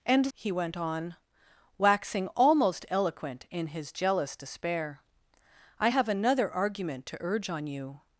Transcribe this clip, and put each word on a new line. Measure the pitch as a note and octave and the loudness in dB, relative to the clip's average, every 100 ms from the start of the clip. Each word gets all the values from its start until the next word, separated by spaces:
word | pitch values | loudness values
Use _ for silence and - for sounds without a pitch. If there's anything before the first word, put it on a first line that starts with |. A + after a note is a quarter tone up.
"And," | - C4+ C4+ | 4 2 2
he | - G#3+ | -2 -4
went | F3+ E3+ F3 | -2 -4 -4
on, | E3 D#3+ E3+ E3+ _ _ _ _ _ _ | -4 -4 -6 -12 _ _ _ _ _ _
waxing | G3+ G3+ - G#3 F#3 | 4 4 2 -4 -4
almost | - C4 D#4 G#3 E3+ - | 4 6 6 4 0 -2
eloquent | F#3+ F#3+ - D3 B2+ - | 0 0 -2 -10 -10 -10
in | F3 D#3+ | -6 -6
his | D#3+ D3 | -6 -10
jealous | - F#3 F#3+ C#3 | -2 0 0 -2
despair, | - C3+ - E3+ E3+ D#3 C#3+ _ _ _ _ _ _ - _ | -8 -14 -8 -4 -4 -6 -10 _ _ _ _ _ _ -20 _
"I | A3 | 0
have | C4 A3 | 2 0
another | G3 A3+ C4 G#3 | 0 2 2 0
argument | F3+ G3+ G3+ F3 C3 - | 0 -2 -2 -6 -6 -10
to | - | -8
urge | E3+ G#3+ F#3 | -4 -2 -4
on | D#3+ D3+ | -6 -6
you. | C#3 C3+ C#3+ _ | -6 -8 -12 _